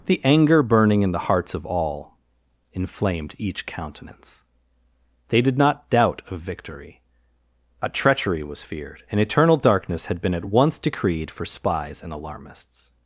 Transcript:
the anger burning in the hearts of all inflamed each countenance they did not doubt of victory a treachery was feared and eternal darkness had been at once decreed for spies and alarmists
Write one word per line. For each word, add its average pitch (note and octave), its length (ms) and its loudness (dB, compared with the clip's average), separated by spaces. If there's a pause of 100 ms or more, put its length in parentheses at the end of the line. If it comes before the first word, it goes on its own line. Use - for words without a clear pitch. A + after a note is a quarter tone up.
the C#3+ 180 0
anger D3+ 400 6
burning G#2+ 400 4
in F#2+ 80 2
the E2+ 80 -2
hearts - 340 0
of G2 120 -8
all D#2 520 -6 (560)
inflamed F#2 640 -4
each G2 280 -6
countenance - 760 -14 (880)
they A#2+ 120 4
did B2+ 160 2
not C#3+ 320 2
doubt A2+ 400 2
of F#2 100 -8
victory D#2+ 640 -14 (840)
a F#2+ 60 -4
treachery G2 540 0
was D2 180 -10
feared C#2+ 480 -12
and G2+ 100 0
eternal D#3 380 4
darkness G2 480 2
had F2 160 -6
been F2+ 140 -2
at E2+ 100 -8
once B2 320 2
decreed E2+ 540 -2
for - 140 -10
spies D#2 580 -6
and E2 100 -10
alarmists - 760 -16 (140)